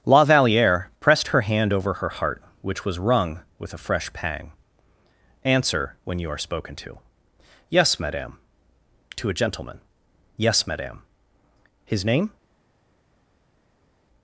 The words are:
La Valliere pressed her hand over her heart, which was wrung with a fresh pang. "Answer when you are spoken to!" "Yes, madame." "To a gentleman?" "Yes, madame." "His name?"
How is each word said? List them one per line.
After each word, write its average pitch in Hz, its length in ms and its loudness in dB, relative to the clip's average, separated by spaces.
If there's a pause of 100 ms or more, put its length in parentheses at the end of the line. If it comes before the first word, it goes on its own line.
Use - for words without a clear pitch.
La 143 200 8
Valliere 113 640 4 (100)
pressed - 280 4
her 135 140 2
hand 107 300 0
over 98 240 0
her 87 140 -4
heart, - 340 -4 (180)
which - 220 -6
was 90 140 -4
wrung 90 440 0 (180)
with - 140 -10
a 85 40 -12
fresh - 360 -4
pang. 73 380 -8 (920)
"Answer 131 520 0 (100)
when 87 140 -4
you 82 100 -6
are 73 80 -6
spoken 78 380 -8
to!" - 240 -16 (680)
"Yes, 165 320 2
madame." 73 400 -8 (760)
"To 113 100 -4
a 95 60 -2
gentleman?" 101 480 -4 (560)
"Yes, 110 280 2
madame." 67 380 -8 (800)
"His 98 220 -4
name?" 147 260 0 (1900)